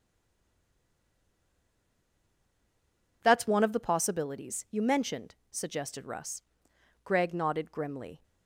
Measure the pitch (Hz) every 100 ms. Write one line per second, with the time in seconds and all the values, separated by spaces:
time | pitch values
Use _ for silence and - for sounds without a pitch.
0 | _ _ _ _ _ _ _ _ _ _
1 | _ _ _ _ _ _ _ _ _ _
2 | _ _ _ _ _ _ _ _ _ _
3 | _ _ 233 233 - 208 220 220 - 165
4 | - 170 143 139 131 - - 208 226 285
5 | - 131 - - _ - 175 156 143 -
6 | - - 156 - _ _ _ _ _ _
7 | - 185 175 175 156 156 156 - 147 139
8 | 98 - _ _